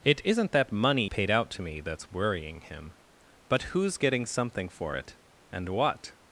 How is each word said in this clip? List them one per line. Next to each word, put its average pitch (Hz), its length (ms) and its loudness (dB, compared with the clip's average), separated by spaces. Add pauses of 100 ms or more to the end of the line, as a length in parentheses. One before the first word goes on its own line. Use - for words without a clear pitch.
It 151 220 4
isn't 220 260 2
that 139 200 4
money 120 380 4
paid 101 200 0
out 110 220 2
to - 100 -10
me 78 200 -6
that's 80 300 -8
worrying 87 500 -2
him, 76 320 -14 (560)
but 127 140 2
who's 190 340 -2
getting 127 280 0
something 113 440 -4
for 76 280 -6
it - 220 -8 (340)
and 92 180 -6
what. 120 440 -2 (180)